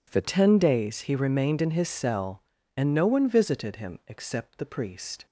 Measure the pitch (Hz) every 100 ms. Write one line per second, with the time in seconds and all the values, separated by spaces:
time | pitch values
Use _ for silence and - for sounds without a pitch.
0 | _ 98 - 185 196 208 175 123 107 -
1 | - 139 135 135 139 151 165 160 175 -
2 | 123 107 95 95 _ _ _ - 143 147
3 | 190 269 269 226 202 139 110 110 98 -
4 | - - - 120 - - - - 107 92
5 | - - -